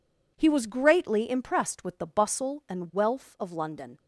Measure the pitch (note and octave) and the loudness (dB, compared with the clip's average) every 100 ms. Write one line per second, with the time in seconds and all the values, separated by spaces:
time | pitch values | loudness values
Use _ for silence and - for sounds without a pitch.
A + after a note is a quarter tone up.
0 | _ _ _ _ D#4 D4 A3+ B3+ C#4+ F4 | _ _ _ _ 4 4 -2 2 6 4
1 | - G#3+ A3+ B3+ - F4 G#3+ - F3+ - | 4 -2 0 -4 0 -2 -2 -6 -12 -10
2 | E3 G#3 G#3 - C4 D4 _ F3+ E3+ F#3 | -4 0 0 0 -6 -8 _ -8 -4 0
3 | G#3+ C4 - - F#3+ E3 D#3 D3 B2 - | 0 -2 -10 -10 -8 -6 -6 -8 -12 -14